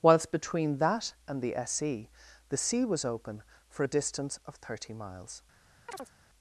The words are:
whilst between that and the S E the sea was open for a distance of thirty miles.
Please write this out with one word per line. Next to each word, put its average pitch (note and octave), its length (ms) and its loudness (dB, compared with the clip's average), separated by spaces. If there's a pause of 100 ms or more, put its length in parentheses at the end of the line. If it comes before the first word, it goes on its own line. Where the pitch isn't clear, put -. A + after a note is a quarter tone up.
whilst E3 300 8
between D#3 460 0
that F3 360 2 (140)
and C#3 160 -4
the A#2+ 120 -2
S - 280 -4
E A#2+ 260 -4 (400)
the C#3 80 -2
sea A#3+ 260 0
was G3 220 0
open A2+ 380 -6 (260)
for - 140 -2
a C#3 120 0
distance C#3+ 520 -2
of B2 100 -14
thirty - 400 -12
miles. F#2 480 -14 (1000)